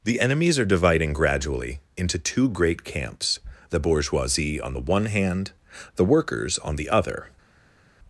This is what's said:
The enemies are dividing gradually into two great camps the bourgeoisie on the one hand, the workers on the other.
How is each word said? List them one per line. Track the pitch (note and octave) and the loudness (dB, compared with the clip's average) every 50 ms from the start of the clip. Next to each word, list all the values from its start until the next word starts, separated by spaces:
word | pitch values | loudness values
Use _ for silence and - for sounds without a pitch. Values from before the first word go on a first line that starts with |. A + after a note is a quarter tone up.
| _ | _
The | G#2+ A#2 - | -2 0 2
enemies | A#2 B2 C#3 D3+ E3+ F3 D#3+ | 2 2 2 2 2 2 2
are | C#3 A2+ | 2 2
dividing | G2 G2 E2+ F2+ F2+ E2+ D#2+ D#2+ D2+ C#2+ | 2 4 4 6 4 4 4 2 0 0
gradually | D2 D#2+ C#2+ C#2+ C#2+ D2 D#2 C2 B1 A#1+ B1 C#2+ - _ _ _ | 2 2 2 2 0 -2 -4 -4 -4 -6 -8 -10 -12 _ _ _
into | - F#2 F2 - | -4 -4 -2 -2
two | E2+ - - - B2 C3 C3 | -2 -4 -2 0 2 0 0
great | F#2+ E2 F2 E2 E2+ - - | 2 0 0 0 0 -2 -8
camps | - - - B1+ A1 - _ - - - - - - - - - _ | -8 -8 -8 -8 -8 -8 _ -4 -4 -4 -4 -6 -16 -18 -18 -8 _
the | - E2 | -4 0
bourgeoisie | C#2+ E2+ D#2+ D2+ C#2+ - - C#2+ C2 B1+ - - D2+ D2+ D2+ - | 2 2 2 2 2 0 0 -2 0 0 -2 -2 -2 -2 -4 -4
on | - C2 | -6 -6
the | C2 B1+ | -8 -6
one | C2 D2 F#2 G2+ G#2+ | -2 0 0 0 0
hand, | A2+ G#2 G#2 G2 F#2 F2 F#2+ G2 - - _ _ _ - - - - _ | 0 0 0 0 0 0 -2 -4 -6 -10 _ _ _ -20 -20 -20 -10 _
the | - F#2 | 2 4
workers | G2 D3 D#3+ - - - A1 A1+ - - - | 6 4 4 2 0 -4 -4 -2 -4 -4 -4
on | - - D2+ | -4 -6 -4
the | C#2+ D2+ - | -4 -2 2
other. | - G#2+ F2 - - - - - - _ _ _ _ _ _ _ _ _ _ _ _ _ - | 2 2 2 0 -6 -8 -10 -16 -20 _ _ _ _ _ _ _ _ _ _ _ _ _ -20